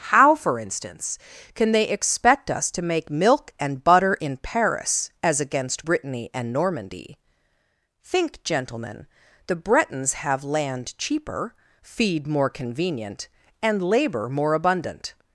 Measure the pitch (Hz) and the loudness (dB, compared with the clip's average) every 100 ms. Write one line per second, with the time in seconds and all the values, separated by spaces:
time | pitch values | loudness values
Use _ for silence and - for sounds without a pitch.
0 | - 220 277 311 170 117 104 - 95 82 | 4 6 6 6 0 -2 -4 -8 -10 -10
1 | - - - - - - 220 220 220 202 | -10 -10 -14 -20 -20 -2 2 2 2 0
2 | - - 240 269 - 123 - - 170 165 | -2 4 4 4 0 -4 -4 -4 -2 -2
3 | - 151 196 285 - - 143 135 170 180 | -2 2 4 4 2 -6 -4 0 6 6
4 | 190 - 151 131 - 233 208 - - - | 6 0 -4 -6 -4 0 0 0 -2 -4
5 | - _ 175 147 143 143 127 - 156 170 | -4 _ 0 0 0 -2 -4 -6 0 -2
6 | 139 123 113 127 117 127 185 151 98 90 | -2 -8 -6 -6 -4 0 0 -2 -8 -14
7 | - - _ _ _ _ _ _ _ _ | -16 -20 _ _ _ _ _ _ _ _
8 | - 370 339 - - 151 127 117 110 - | -4 -2 -2 -6 -4 -4 -4 -10 -10 -12
9 | - _ _ _ - 170 190 254 - 135 | -18 _ _ _ -6 -6 2 2 2 -4
10 | 135 - 147 135 143 151 143 127 123 - | -6 -4 -2 -2 0 -2 -2 -6 -8 -10
11 | - 302 302 95 208 _ _ _ - - | -6 -4 -4 -6 -8 _ _ _ -18 -2
12 | 220 160 143 147 135 - 123 123 180 135 | 0 0 -2 0 0 -2 -8 -4 -4 -4
13 | 104 - - _ _ _ 220 208 180 226 | -8 -12 -14 _ _ _ -2 0 2 2
14 | 294 127 113 139 151 156 180 185 120 80 | 2 -2 -4 -2 0 2 2 0 -4 -10
15 | - - _ | -16 -16 _